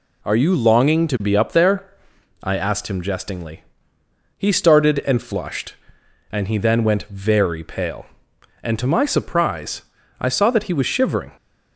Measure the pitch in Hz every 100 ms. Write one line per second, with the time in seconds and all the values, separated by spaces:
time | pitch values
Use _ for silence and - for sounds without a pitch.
0 | _ _ 101 113 156 170 113 113 139 160
1 | 165 127 101 98 - 160 180 196 - _
2 | _ _ _ _ 95 95 98 101 - 95
3 | 90 92 - 92 80 80 _ _ _ _
4 | _ _ _ _ 202 - 170 151 151 147
5 | - 123 - 95 73 - - - - _
6 | _ _ _ 107 98 107 110 117 110 104
7 | - 98 98 107 92 82 80 - 87 60
8 | - - _ _ _ _ - 113 123 180
9 | 285 - - 170 151 82 76 - _ _
10 | _ _ 127 - 208 247 - 156 131 -
11 | 247 110 67 - _ _ _